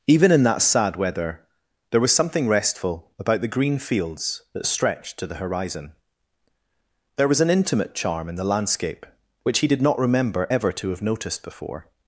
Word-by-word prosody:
Even 165 +5 +7
in 155 -5 +7
that 115 -2 +2
sad - - +4
weather 85 -3 -4 0.5
there 115 - +4
was 125 -1 +6
something 160 -4 +1
restful 100 -5 0
about 110 -1 0
the 120 - -2
green 135 +5 0
fields 90 - -4
that - - -8
stretched - - -1
to - - -6
the - - -10
horizon. 90 -5 -6 1.3
There 140 - +4
was 145 +2 +3
an 165 - +3
intimate 185 +2 +1
charm 80 0 -4
in 85 - -9
the 95 +1 -5
landscape 100 +1 -1 0.4
which - - +2
he 150 - +2
did 140 -2 +1
not 145 0 +2
remember 125 -7 +1
ever 130 0 +1
to 95 - -6
have 90 +1 -6
noticed 110 +1 -4
before. - - -12
110 Hz, 180 wpm, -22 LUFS, 90-140 Hz, 1.3 s, Even